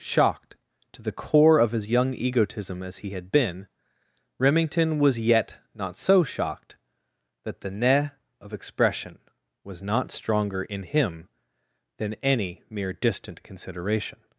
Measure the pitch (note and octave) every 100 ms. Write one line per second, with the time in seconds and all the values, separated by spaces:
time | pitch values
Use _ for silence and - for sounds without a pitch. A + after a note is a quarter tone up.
0 | - - B2+ - _ - _ _ _ -
1 | A2 - - D3 D#3 D#3 A#2 A2+ G#2 A#2+
2 | C3 C3 B2+ B2+ G#2 - F#2+ F2+ F#2 -
3 | G2+ F#2+ F2+ D3 A2 F2 F#2+ _ _ _
4 | _ _ _ _ C3 D#3+ D#3+ E3+ D#3+ D3+
5 | C#3+ A#2 A2+ A2+ - - _ G#2+ F#2+ E2+
6 | - F#3+ D#3+ - D#2 D2 _ - _ _
7 | _ _ _ _ A2 - G2 G2+ A#2+ C#3
8 | D3 _ _ _ G2+ G#2 - - A2+ -
9 | - E2+ _ _ _ _ G2+ F2 G2 A2+
10 | - - - G#2+ G#2 F#2+ F2+ G2+ F#2 D3+
11 | A2 E2 D#2+ _ _ _ _ _ _ _
12 | G#2+ G#2+ C#3 C3 F#2+ F2 _ G#2+ F#2+ F2+
13 | A#2 G2+ - E2+ - F#2+ - F2 F#2 G#2+
14 | - - _